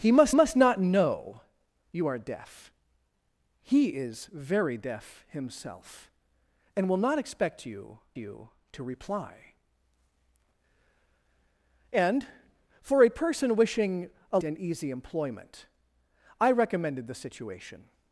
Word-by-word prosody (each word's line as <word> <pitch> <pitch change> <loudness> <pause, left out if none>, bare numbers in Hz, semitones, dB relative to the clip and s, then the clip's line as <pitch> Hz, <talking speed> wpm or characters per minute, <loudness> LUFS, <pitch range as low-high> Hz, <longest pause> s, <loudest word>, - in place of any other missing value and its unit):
He 220 +1 +5
must 275 +1 +7
must 305 0 +6
not 250 -6 +6
know 190 +1 +1 0.5
you 170 -1 -2
are 130 -4 -2
deaf. 110 - -14 0.9
He 275 +2 +4
is 125 - -8
very 155 - -1
deaf 105 - -11
himself, 130 -5 -13 0.6
and 190 -1 0
will 185 - +2
not 265 +9 +1
expect 175 - -4
you 105 -1 -14 0.2
you 110 -1 -14 0.2
to 140 - -12
reply." 130 +11 -9 2.4
And, 215 +7 +1 0.6
for 275 -2 +5
a 235 - +10
person 275 -6 -1
wishing 200 -6 +1 0.2
a 195 - +3
and 155 0 -6
easy 165 -5 -6
employment, 130 - -8 0.7
I 245 +3 +6
recommended 170 - -1
the 130 - -11
situation. - - -14
185 Hz, 115 wpm, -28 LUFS, -, 2.4 s, a